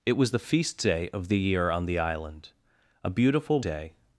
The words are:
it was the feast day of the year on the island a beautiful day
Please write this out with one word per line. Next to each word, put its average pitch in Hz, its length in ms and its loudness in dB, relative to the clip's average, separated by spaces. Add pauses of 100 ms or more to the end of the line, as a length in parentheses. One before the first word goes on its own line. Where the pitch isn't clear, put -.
it 123 100 2
was 123 180 2
the 120 80 -2
feast - 400 -2
day 87 340 0
of 92 160 -6
the 101 100 4
year 92 320 2
on 87 140 -2
the 87 140 -2
island 80 520 -4 (540)
a 95 60 0
beautiful 135 500 2
day 80 320 -6 (260)